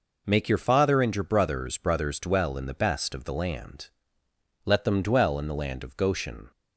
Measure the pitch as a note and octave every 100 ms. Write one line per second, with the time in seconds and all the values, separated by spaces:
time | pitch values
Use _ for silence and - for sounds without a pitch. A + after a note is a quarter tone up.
0 | _ _ - G#2+ - G#2 - C3 C#3+ C#3
1 | A#2+ G2+ F2 G#2+ F2 C2+ B1+ - F2 D#2+
2 | D2 C#2+ F2 F#2+ D#2+ C2+ C2+ C2+ G#2 C#2
3 | - C2+ B1+ C#2+ F2+ B1+ G1+ - - _
4 | _ _ _ _ _ _ - G2+ - G2
5 | F#2+ B2 F#2 C#2+ D2+ D2+ C#2+ C2 C2 -
6 | G2 F#2+ - A1 G#1+ _ _